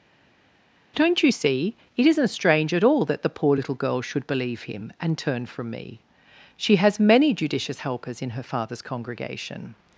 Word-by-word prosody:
Don't 335 Hz, +3 st, +3 dB
you 265 Hz, -, +6 dB
see, 175 Hz, -, 0 dB, 0.2 s
it 245 Hz, -, +3 dB
isn't 310 Hz, -6 st, +5 dB
strange 155 Hz, -4 st, +2 dB
at 175 Hz, -, +2 dB
all 270 Hz, +2 st, +5 dB
that 150 Hz, -, -3 dB
the -, -, 0 dB
poor 145 Hz, -2 st, +1 dB
little 135 Hz, -1 st, -4 dB
girl 130 Hz, -1 st, -2 dB
should 140 Hz, +3 st, -6 dB
believe 125 Hz, -5 st, -4 dB
him, 105 Hz, +1 st, -11 dB
and 165 Hz, -2 st, -2 dB
turn 125 Hz, -6 st, -4 dB
from 120 Hz, -1 st, -10 dB
me? -, -, -12 dB, 0.6 s
She 210 Hz, -, +4 dB
has 205 Hz, +2 st, +3 dB
many 240 Hz, +7 st, +6 dB
judicious 145 Hz, -, -4 dB
helpers 125 Hz, -3 st, -7 dB
in 130 Hz, -, -6 dB
her 130 Hz, +3 st, -8 dB
father's 120 Hz, -1 st, -6 dB
congregation. 120 Hz, -3 st, -10 dB
145 Hz, 175 wpm, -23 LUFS, 125-210 Hz, 0.6 s, you